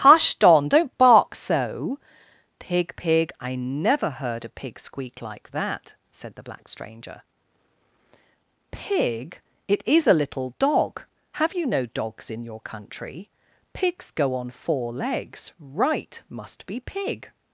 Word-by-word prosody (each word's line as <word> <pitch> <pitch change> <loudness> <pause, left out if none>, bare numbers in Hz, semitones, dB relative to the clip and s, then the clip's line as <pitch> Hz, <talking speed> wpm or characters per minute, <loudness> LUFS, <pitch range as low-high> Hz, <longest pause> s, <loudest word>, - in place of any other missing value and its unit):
Hush, 305 +4 +10
Don! 155 -4 +7
don't 290 - +3
bark 250 -4 +8
so!" 275 - -1 0.6
"Pig, 175 -1 -2
pig, 160 -1 +1
I 125 +1 -5
never 140 - 0
heard 125 -4 -6
a 115 - -10
pig 130 -4 -11
squeak 130 -2 -9
like 110 -3 -12
that," - - -5 0.2
said - - -10
the - - -16
black - - -15
stranger. 115 +2 -11 1.5
"Pig! 155 - -3 0.3
It 200 +1 +1
is 320 +1 +4
a - - +8
little 135 -4 -3
dog. 280 +2 +1 0.3
Have 320 +4 0
you 350 -5 -3
no 135 - 0
dogs 110 -1 -6
in 115 +1 -7
your 110 -1 -12
country?" 120 - -11 0.5
"Pigs 365 -1 -2
go 140 -4 0
on 125 -1 -6
four 125 -2 -4
legs. 255 - -5
Right 170 - -2
must - - -10
be 250 - -7
pig." 395 - -7
150 Hz, 140 wpm, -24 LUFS, -, 1.5 s, Hush